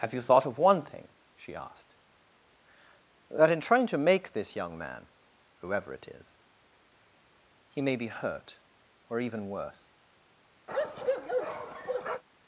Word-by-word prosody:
"Have 115 +2 -4
you 125 - -3
thought 130 +3 +7
of 125 - -6
one 195 -2 +7
thing?" - - -17 0.3
she - - -15
asked. - - -15 1.3
"That 160 +1 +6
in 165 -2 +2
trying 240 - +5
to 225 - -1
make 180 +5 +4
this 105 - -6
young 85 -1 -6
man, 75 -7 -11 0.5
whoever - - -5
it - - -15
is, - - -20 1.4
he 145 - -5
may 135 -1 +2
be 120 -2 -5
hurt, 110 - -8 0.5
or 115 - -2
even 115 -4 -5
worse?" 100 0 -10
125 Hz, 125 wpm, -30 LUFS, 110-160 Hz, 1.4 s, thought